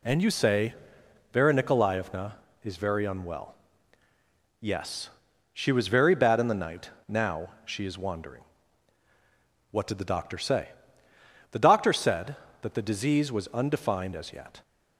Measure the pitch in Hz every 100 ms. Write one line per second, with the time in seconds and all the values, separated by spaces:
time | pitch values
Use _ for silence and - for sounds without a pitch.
0 | 117 151 214 - 113 104 113 - - -
1 | - _ _ 123 147 139 131 131 101 95
2 | 95 95 101 - _ _ 110 90 104 104
3 | 104 95 87 78 - - _ _ _ _
4 | _ _ _ _ _ _ 107 87 - -
5 | - _ _ _ _ - - 127 95 123
6 | 156 165 123 113 120 101 82 85 - -
7 | - 107 107 80 90 - - - 98 90
8 | 95 82 78 60 - _ _ _ _ _
9 | _ _ _ _ _ _ _ 107 - 98
10 | 92 90 - - - 127 - - _ _
11 | _ _ - - _ 113 147 214 233 151
12 | - 87 85 143 - _ 107 - 104 101
13 | 135 147 143 110 95 117 139 147 - 95
14 | 92 85 78 71 67 - _ _ _